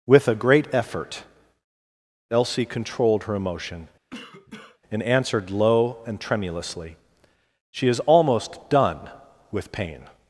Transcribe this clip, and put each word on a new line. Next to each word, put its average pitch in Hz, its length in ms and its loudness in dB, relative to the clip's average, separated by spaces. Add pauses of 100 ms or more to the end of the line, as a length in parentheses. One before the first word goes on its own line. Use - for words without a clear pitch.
With 139 200 8
a 117 80 2
great 131 380 4
effort - 500 -4 (1080)
Elsie 120 340 0
controlled 113 600 0
her 104 100 -4
emotion, 87 540 -8 (1040)
and 107 100 -4
answered 117 480 0
low 113 560 2
and 107 140 -10
tremulously, 85 760 -6 (760)
"She - 160 0
is 120 120 2
almost 151 600 2 (100)
done 101 400 0 (400)
with 101 220 -6
pain. 78 320 -8 (260)